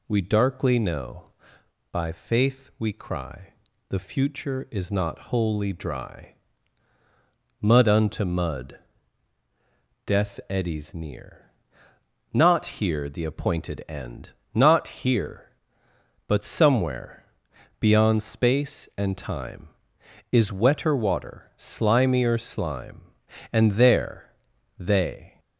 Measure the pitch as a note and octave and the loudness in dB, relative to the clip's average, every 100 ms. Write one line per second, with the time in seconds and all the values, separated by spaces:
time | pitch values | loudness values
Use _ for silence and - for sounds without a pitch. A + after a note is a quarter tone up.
0 | - G#2 F#2 G#2+ B2+ C3 C3 A#2+ G2+ D2+ | 0 -2 2 2 2 2 2 2 2 -2
1 | A#1+ E2+ - _ _ - _ _ _ F2 | -6 -12 -18 _ _ -20 _ _ _ -4
2 | E2 E2 - A#2 C3+ C3+ - _ A2+ - | -4 -6 -2 0 0 -2 -20 _ -6 -4
3 | - D2+ C2 C2+ F#2+ _ _ _ _ F#2+ | -8 -8 -8 -14 -20 _ _ _ _ -6
4 | - C3+ C#3 - C#3+ C3 C3+ G#2+ F2 G2 | -4 -2 -2 -2 -6 -6 -6 -6 -2 -2
5 | E2+ - - A#2+ A2 G#2+ G2+ F2 F2 C#2 | -2 -4 -4 0 0 0 -2 -4 -6 -6
6 | G#1 - - _ _ _ _ _ _ _ | -10 -14 -20 _ _ _ _ _ _ _
7 | _ _ _ _ _ _ G#2+ B2 A2 G#2+ | _ _ _ _ _ _ 4 6 6 4
8 | G#2+ - F#2+ F2 F2 C#2 C2+ - _ _ | 2 0 -2 0 -2 -4 -10 -16 _ _
9 | _ _ _ _ _ _ _ _ _ _ | _ _ _ _ _ _ _ _ _ _
10 | - G2+ G2+ - - G2 F2 D#2 D2 E2 | 0 0 0 -6 -4 -2 -2 -4 -6 -10
11 | D#2 A#1 G1+ - _ _ _ _ _ _ | -10 -10 -16 -20 _ _ _ _ _ _
12 | _ _ _ A2+ E3+ E3+ - - G2 D2+ | _ _ _ 4 4 4 -2 -4 -2 -2
13 | C#2+ D#2+ D#2 - - E2+ D#2 D2 - D2 | -4 -6 -8 -4 -2 -2 -4 -10 -8 -10
14 | A#1+ A#1 - _ _ G#2+ C#3 D#3+ - - | -10 -14 -18 _ _ 2 4 4 0 -6
15 | B2+ A#2+ C#2+ - _ _ _ _ _ _ | -2 -2 -4 -10 _ _ _ _ _ _
16 | _ _ _ G#2 - - D3+ B2 E2 A#1+ | _ _ _ -2 -2 4 4 4 0 -6
17 | - - _ _ _ _ _ _ G#2+ G#2+ | -12 -20 _ _ _ _ _ _ 4 6
18 | A2 A2 - - A#2+ C#3 C#3+ - - - | 4 2 -2 0 2 2 -4 -10 -12 -4
19 | G2+ F#2+ - D#2 A#1+ G1+ D2+ _ _ _ | -2 -2 -6 -6 -8 -12 -18 _ _ _
20 | - - _ A#2+ G#2 F#2+ A#2+ D3+ D#3+ C#3 | -20 -20 _ 2 2 2 2 2 -2 0
21 | G#2+ E2+ - - - _ - - G#2+ A#2+ | 0 -2 -6 -18 -20 _ -14 -2 2 4
22 | C3 B2+ A#2+ A#2 - - E2+ C2 A1 F#2 | 4 2 2 0 -4 -4 -4 -4 -10 -18
23 | - _ _ - - A2+ A2 G2+ B2 F#2+ | -20 _ _ -20 -4 2 2 6 4 4
24 | - - - _ _ _ _ - F#2 G2+ | 0 -12 -20 _ _ _ _ -10 0 0
25 | D#2+ G#1 - _ _ | 0 -6 -18 _ _